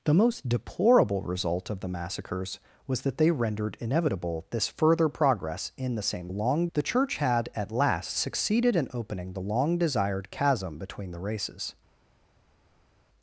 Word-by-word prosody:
The 150 - +3
most 220 - +3
deplorable 120 - +4
result 90 -1 -2
of 100 -3 -5
the 95 - -5
massacres 90 +1 -5 0.3
was 130 -3 -1
that 135 0 -3
they 155 +1 +6
rendered 110 -8 -1
inevitable 100 - -1
this 115 -3 0
further 160 0 +4
progress 110 - 0
in 130 -1 -3
the 110 - -3
same 90 -2 -3
long. 130 - +1
The 150 - +2
Church 265 - +1
had 120 -5 +1
at 105 -3 -4
last - - +1
succeeded 235 +2 +2
in 160 -8 +1
opening 105 -6 -6
the 95 - -6
long 130 - +1
desired 100 - 0
chasm 100 - 0
between 95 0 -9
the 85 - -9
races. 105 +1 -4
115 Hz, 155 wpm, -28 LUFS, 95-150 Hz, 0.3 s, they